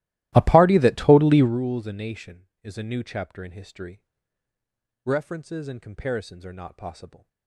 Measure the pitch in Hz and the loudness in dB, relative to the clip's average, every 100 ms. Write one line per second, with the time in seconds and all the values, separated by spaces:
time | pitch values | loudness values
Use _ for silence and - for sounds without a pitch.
0 | _ _ _ - - 160 180 190 123 - | _ _ _ 2 6 6 6 4 2 2
1 | - 147 151 147 123 120 127 123 107 101 | 6 6 6 4 4 0 -4 -6 -10 -12
2 | 110 107 - 90 92 _ 110 107 110 123 | -12 -12 -16 -20 _ _ -16 -12 -8 -8
3 | 117 107 92 - 92 85 92 - 90 95 | -8 -10 -10 -14 -16 -16 -20 -14 -16 -16
4 | _ _ _ _ _ _ _ _ _ _ | _ _ _ _ _ _ _ _ _ _
5 | 127 143 - 165 - 165 139 123 107 101 | -6 -6 -6 -14 -10 -12 -10 -12 -14 -10
6 | 135 117 - 90 92 92 87 - 92 85 | -6 -6 -8 -16 -16 -14 -16 -14 -16 -14
7 | - - _ _ | -20 -20 _ _